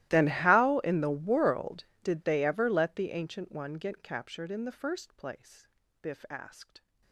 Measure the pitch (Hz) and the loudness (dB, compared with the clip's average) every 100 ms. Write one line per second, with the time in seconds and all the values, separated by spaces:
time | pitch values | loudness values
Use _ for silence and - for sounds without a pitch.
0 | _ 165 151 139 175 202 240 190 - 175 | _ 4 4 2 6 6 6 0 0 0
1 | 147 143 170 262 254 127 - - - _ | 0 -2 0 2 2 2 -6 -10 -18 _
2 | - 165 156 151 147 175 233 180 165 - | -4 -2 0 2 2 0 0 2 0 -2
3 | 190 170 160 - 185 151 143 156 196 - | -6 -6 -8 -10 -10 -10 -10 -8 -8 -10
4 | - 123 - - 165 208 240 - 277 359 | -8 -8 -8 -12 -10 -8 -10 -8 -8 -8
5 | - _ 139 - - - _ _ _ _ | -12 _ -12 -12 -18 -20 _ _ _ _
6 | 160 139 - 135 127 - - - _ _ | -12 -10 -12 -14 -14 -20 -20 -20 _ _
7 | _ | _